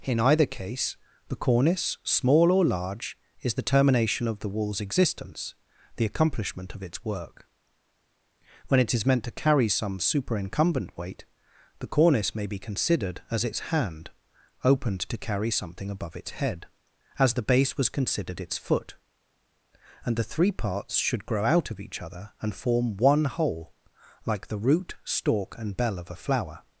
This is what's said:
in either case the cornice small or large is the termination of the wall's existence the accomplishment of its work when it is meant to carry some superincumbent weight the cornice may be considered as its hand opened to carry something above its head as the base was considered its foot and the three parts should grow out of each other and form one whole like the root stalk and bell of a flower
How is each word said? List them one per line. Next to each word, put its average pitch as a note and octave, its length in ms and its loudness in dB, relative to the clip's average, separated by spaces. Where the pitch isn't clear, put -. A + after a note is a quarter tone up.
in A#2 160 0
either C#3 280 6
case - 500 -6
the - 80 -2
cornice C3+ 680 2
small D#3+ 480 4
or F#3+ 140 4
large G2 540 -2
is A#2+ 120 -2
the - 160 -4
termination B2+ 580 4
of G#2+ 120 -4
the G#2+ 100 -4
wall's G#2+ 320 -2
existence - 720 -2
the A2+ 80 2
accomplishment G2+ 680 -2
of G2 100 -10
its - 220 -10
work F#2+ 420 -6
when C3 120 4
it B2 140 2
is G#2+ 120 -2
meant B2+ 200 4
to - 120 -8
carry D3 320 4
some G2 300 -2
superincumbent C3 1000 0
weight - 280 -10
the - 80 -8
cornice D3 460 4
may G#2 140 -4
be G2 100 -6
considered G2+ 720 -2
as A2 140 -2
its - 280 -6
hand F2 380 -2
opened B2 380 2
to - 160 -6
carry A2 340 -2
something F#2+ 380 -6
above F#2+ 260 -8
its - 160 -10
head G2+ 340 -4
as C3 160 4
the A#2 120 0
base C3+ 300 4
was C3 120 0
considered G2+ 520 -4
its - 160 -6
foot - 380 -2
and A#2+ 120 0
the A2+ 140 -2
three G3 220 2
parts - 440 -2
should - 320 -2
grow G#2+ 180 0
out D3+ 240 4
of G2 100 -8
each F#2 220 -10
other F2 400 -12
and G#2+ 140 -2
form A#2+ 420 0
one C#3+ 280 6
whole G#2 500 -4
like G#2+ 220 -2
the G#2+ 100 -4
root C#3+ 460 0
stalk - 560 -2
and G#2+ 180 -4
bell A2 220 -2
of F2 100 -12
a F2 60 -8
flower F2 480 -4